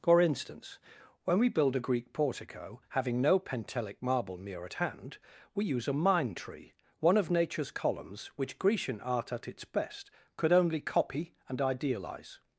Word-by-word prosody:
For 170 0 +8
instance, 165 -6 0 0.5
when 175 - +4
we 240 +4 +6
build 145 - +3
a - - +3
Greek 125 -1 -1
portico, 145 -4 -4
having 125 -2 0
no 170 +8 +6
Pentelic 120 - -5
marble 125 -8 -1
near 95 -2 -8
at 90 - -9
hand, - - -4 0.4
we 205 - 0
use 130 - -1
a 140 - +1
mine 155 - +3
tree, - - -11 0.3
one 170 +5 +6
of 200 -6 +2
nature's 170 -4 +1
columns, 100 +3 -4
which 135 -2 -4
Grecian 190 - +1
art 125 -1 -2
at 120 - -5
its - - -10
best - - -4 0.3
could 160 - +2
only 170 -3 +5
copy 155 +3 -1
and 130 +1 -4
idealize. 130 -6 -2
135 Hz, 165 wpm, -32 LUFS, 120-170 Hz, 0.5 s, For